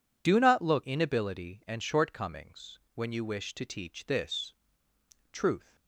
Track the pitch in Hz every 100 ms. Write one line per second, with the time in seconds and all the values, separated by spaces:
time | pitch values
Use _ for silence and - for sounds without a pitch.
0 | _ _ - 214 254 254 165 143 135 139
1 | 160 120 101 92 87 98 - 113 - 151
2 | 160 - 95 76 73 - - - _ -
3 | 117 117 110 104 - - 127 - 87 -
4 | - 131 - - - _ _ _ _ _
5 | _ _ _ - 196 95 _ _